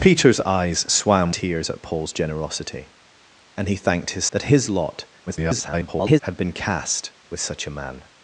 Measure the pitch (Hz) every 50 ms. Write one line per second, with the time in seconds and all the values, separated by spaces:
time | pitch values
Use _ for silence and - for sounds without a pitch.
0 | - 190 175 - - 131 110 - - 95 95 92 90 87 82 - - - - -
1 | - 104 101 95 90 87 85 - - 92 85 82 78 - - - - - 87 80
2 | 80 - - - 82 78 78 78 78 73 - - - - - 65 67 - - _
3 | _ - _ - - - - - _ _ - - 95 90 101 95 - 101 87 87
4 | - - - 95 - - - 104 - - 139 143 120 117 98 92 80 69 - -
5 | - - - - - 90 - - 82 80 - - - - 85 85 85 - - 80
6 | 80 123 151 147 - - 87 - 92 90 85 - - 110 98 80 - - - -
7 | - - - _ _ - - 82 - - 80 - - - 73 71 69 67 65 65
8 | - - - -